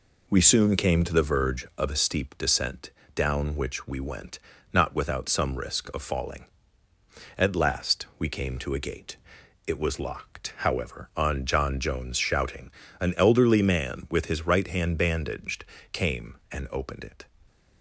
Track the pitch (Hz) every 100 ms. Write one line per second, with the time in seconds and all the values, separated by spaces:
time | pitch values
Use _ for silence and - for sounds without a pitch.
0 | _ _ _ 98 87 117 104 98 95 85
1 | 87 82 73 71 65 64 - - 67 71
2 | - 78 67 - 73 - 64 64 - _
3 | - - 73 73 73 73 69 - - 67
4 | 69 57 - - - - _ 90 80 73
5 | 73 65 - - 71 65 - - - -
6 | - 65 65 - - _ _ _ _ _
7 | _ - - - 95 87 73 - - -
8 | - _ 80 - 67 64 - 69 - -
9 | - - - - - _ - 69 76 -
10 | 65 - - - - - 80 64 62 -
11 | - - 76 71 65 76 71 67 76 64
12 | 64 62 - 73 65 - 62 - - -
13 | 90 87 98 120 120 110 98 85 65 -
14 | - 82 - 80 82 90 95 92 85 80
15 | 85 82 76 55 - - - - - -
16 | 87 62 57 - _ 67 69 67 65 71
17 | 55 - - _ - _ _ _